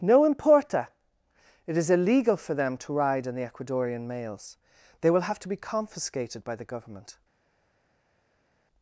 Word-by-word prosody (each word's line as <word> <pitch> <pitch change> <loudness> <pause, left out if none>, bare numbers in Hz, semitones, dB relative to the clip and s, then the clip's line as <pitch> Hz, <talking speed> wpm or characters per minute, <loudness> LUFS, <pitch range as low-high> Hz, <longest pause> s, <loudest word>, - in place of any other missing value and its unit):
"No 250 +10 +8
importa! 295 -1 +4 0.8
It 165 0 -3
is 170 +1 +2
illegal 220 +6 +4
for 165 -3 -6
them 135 -3 -1
to 130 +3 -9
ride 135 -3 0
in 125 - -6
the 125 -1 -5
Ecuadorian 120 -1 -5
mails. 115 -5 -10 0.4
They 165 0 +5
will 180 +3 +2
have 210 - -3
to - - -12
be 200 - -4
confiscated 175 - -6
by 120 +1 -7
the - - -14
government." 115 -5 -14
145 Hz, 150 wpm, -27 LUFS, 125-205 Hz, 0.8 s, No